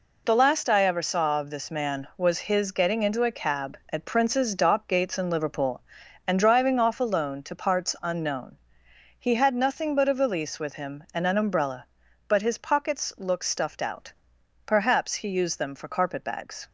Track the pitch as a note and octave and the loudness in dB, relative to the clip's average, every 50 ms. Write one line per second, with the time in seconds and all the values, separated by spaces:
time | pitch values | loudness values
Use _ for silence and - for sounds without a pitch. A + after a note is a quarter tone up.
0 | _ _ _ _ _ A3+ A3 A#3 C4 C#4 D#4 D4+ - B3+ A3 G3+ G3 F#3+ F3 F3 | _ _ _ _ _ 2 4 6 6 4 4 2 0 2 4 4 4 4 2 0
1 | D#3 - - F3+ D#3+ D3+ D3 D3+ D3 C#3+ D3 C#3+ - - E3 D3+ D3 C#3+ C#3 C#3 | -4 -2 0 0 2 2 2 0 -2 -4 -8 -10 -8 -6 -4 -4 -2 -2 -4 -4
2 | C3+ - - - F3+ F3 E3+ - - - G#3 G#3 G#3 G3 - - F3+ F3+ G#3+ A3+ | -8 -12 -6 0 2 2 2 0 -2 0 0 0 0 -2 0 0 2 2 2 0
3 | G#3+ G3+ G#3+ A#3 A#3+ A#3 A3+ - - D#3+ C#3+ C#3 C#3 C3+ - - _ - - D#3+ | 0 0 0 0 -2 -2 -2 -2 -2 -2 -2 -2 -4 -8 -10 -16 _ -6 -6 -6
4 | _ - - A#3 A#3 A3+ - C4+ C4 A3 G3+ F3+ F3+ E3 G3 A3 _ - G3 F3+ | _ 0 0 2 2 2 2 0 0 -2 0 2 2 4 2 2 _ 0 0 0
5 | F3+ F#3 - G3 F#3 F3 E3+ D#3+ D#3 D3 - - C#3 C3 B2 - _ _ - - | 0 0 -2 -4 -2 -2 0 -2 -2 -2 -2 -2 -2 -2 -2 -6 _ _ -20 -20
6 | - - - - _ - F#3 F#3+ G3+ A3 A#3 B3+ C4 C4+ C4 B3 A3+ A#3 A3+ - | -20 -20 -20 -8 _ -2 0 4 4 6 6 6 4 2 2 4 2 2 2 0
7 | B3+ A3+ G3 E3+ D3 C#3+ C#3 C#3 C#3 - F3+ - - G3 F#3 F#3 F3+ - - - | -2 0 0 0 0 -2 -4 -8 -10 -12 -12 -4 0 0 0 0 0 -4 -8 -6
8 | - E3+ E3+ E3+ D#3+ D3+ C#3 C3 - - - _ _ _ _ _ _ - - - | -6 -4 -2 -2 -2 -2 -2 -4 -6 -12 -18 _ _ _ _ _ _ -20 -20 -20
9 | - - _ _ - B3 A#3 A3+ C4+ C#4 B3+ A#3+ B3+ C4+ C4+ - D#4+ D4+ D4 C4+ | -20 -20 _ _ 0 0 2 4 2 2 2 2 0 -2 -2 -2 -4 0 2 2
10 | C#4 C#4 C4+ B3 C4+ B3 G3 D#3+ D#3 C#3+ - - D#3 D3 - - C#3+ C#3 C#3+ D3 | 2 2 2 2 0 0 0 -2 -4 -6 -6 -6 -6 -6 -6 -8 -8 -8 -10 -12
11 | - - - F3 F3 F3+ F#3+ G#3 G#3+ G#3 F3+ E3 D3 C3+ B2+ B2+ - _ _ _ | -16 -8 -4 -2 0 2 2 2 0 2 2 0 0 0 -4 -8 -12 _ _ _
12 | _ _ _ _ _ _ G#3+ G3 G#3 A#3 A3+ - - - D4 C#4+ C#4+ D#4 C#4+ - | _ _ _ _ _ _ 0 2 2 0 -4 -4 0 0 0 0 2 -2 -4 -4
13 | - - - - F#3+ F#3 F3+ F3 - - - - E3 D3+ - - C#3+ A2+ G2 - | -6 -8 -8 -6 -2 -2 -2 -2 -2 -6 -2 -2 -4 -4 -4 -6 -6 -6 -6 -8
14 | _ - _ _ _ _ _ _ _ _ _ _ _ - G#3+ G#3 G3 A#3+ A#3 F3+ | _ -20 _ _ _ _ _ _ _ _ _ _ _ 2 2 2 4 4 2 2
15 | - - - - - G#3 F#3 F3+ F3+ E3+ - - D3 C#3 C#3 - - D#3+ - - | 0 -2 -8 -6 -6 -2 0 0 0 -2 -2 -4 -6 -6 -6 -12 -12 -6 -2 -2
16 | F3+ F3 - C#3+ _ A2+ - - - - - - - _ | -2 0 -2 -6 _ -6 -8 -6 -10 -12 -14 -16 -16 _